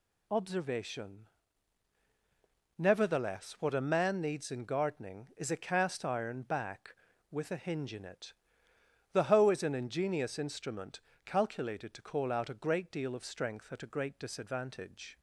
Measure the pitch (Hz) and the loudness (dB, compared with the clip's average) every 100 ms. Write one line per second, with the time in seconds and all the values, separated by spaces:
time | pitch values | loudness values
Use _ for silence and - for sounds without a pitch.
0 | _ _ _ 214 190 185 139 120 107 - | _ _ _ 0 0 -4 0 -2 -2 -8
1 | 101 98 110 _ _ _ _ _ _ _ | -10 -14 -20 _ _ _ _ _ _ _
2 | _ _ _ _ _ _ _ - 175 214 | _ _ _ _ _ _ _ 2 4 6
3 | 208 151 110 95 - - 151 135 135 165 | 4 2 0 -4 -10 -2 0 2 4 4
4 | 185 196 156 151 - 123 110 135 151 147 | 4 2 -2 -4 -6 -6 -2 2 2 -2
5 | 101 95 123 - 151 165 - 185 185 - | -10 -10 -14 -8 -4 -4 2 4 4 0
6 | 151 120 113 123 127 151 104 98 - - | -2 0 0 -4 -2 -2 -2 -8 -14 -20
7 | _ _ _ 147 156 170 - 160 131 107 | _ _ _ -6 -4 -6 -2 -4 -4 -6
8 | 95 92 - - _ _ _ _ _ _ | -10 -12 -18 -18 _ _ _ _ _ _
9 | _ 196 143 214 214 185 160 135 123 147 | _ 2 8 8 8 6 2 0 -2 0
10 | 190 170 123 - 147 - 139 107 95 - | 0 0 0 -2 -6 -6 -8 -8 -10 -14
11 | _ _ - 190 214 - 120 104 113 - | _ _ -2 0 2 -2 -4 -6 -10 -14
12 | - 151 131 120 117 113 151 170 180 156 | -4 -2 0 0 -2 -4 0 0 0 -4
13 | 131 123 - - 123 107 - 131 120 147 | -4 -4 -8 -4 -4 -4 -10 -10 -6 -4
14 | 139 - 131 - 107 127 127 - 92 92 | -4 -6 -10 -8 -4 -4 -4 -8 -12 -12
15 | - - | -16 -16